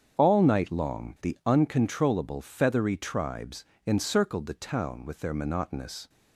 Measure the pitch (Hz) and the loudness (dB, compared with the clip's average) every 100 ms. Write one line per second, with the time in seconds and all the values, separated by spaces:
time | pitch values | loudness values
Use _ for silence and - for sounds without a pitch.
0 | _ - 156 208 165 104 87 85 76 57 | _ 2 4 8 6 4 0 -2 -4 -6
1 | 58 - 87 - - 139 151 135 113 - | -12 -6 -6 -4 2 4 4 2 0 2
2 | 147 101 73 71 - - 131 123 107 98 | 0 0 -2 -8 -10 0 2 2 0 -2
3 | - 101 73 58 64 - _ _ - 104 | -4 -4 -4 -6 -12 -14 _ _ -2 0
4 | - 208 202 92 76 76 - 135 78 62 | 2 0 0 -4 -6 -10 -6 -6 -6 -8
5 | 64 76 85 76 73 87 82 69 64 - | -12 -8 -6 -4 -2 -4 -4 -8 -10 -14
6 | - _ _ | -18 _ _